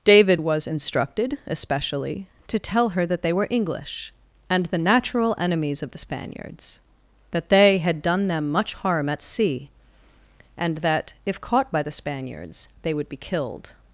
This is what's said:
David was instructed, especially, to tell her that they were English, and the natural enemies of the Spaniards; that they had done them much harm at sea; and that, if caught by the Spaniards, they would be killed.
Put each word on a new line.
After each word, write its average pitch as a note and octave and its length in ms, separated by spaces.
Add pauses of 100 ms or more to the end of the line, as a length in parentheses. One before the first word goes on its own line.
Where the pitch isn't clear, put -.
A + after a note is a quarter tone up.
David G3+ 380
was D#3 260
instructed, D#3+ 800
especially, C#3+ 800 (200)
to A3 100
tell A#3 320
her F3 160
that E3+ 160
they E3+ 100
were F#3+ 180
English, E3+ 640 (360)
and F#3 160
the E3+ 120
natural A3+ 600
enemies D#3+ 440
of C3+ 100
the - 60
Spaniards; - 840 (520)
that E3 180
they G3 280
had D#3+ 240
done F#3 260
them D#3 220
much F3+ 240
harm D#3 360
at D3 120
sea; C#3 480 (840)
and E3 220
that, D#3 360 (120)
if - 140
caught - 300
by D3+ 120
the D3 100
Spaniards, B2+ 760 (140)
they D#3+ 120
would D3 160
be C#3 60
killed. - 580 (200)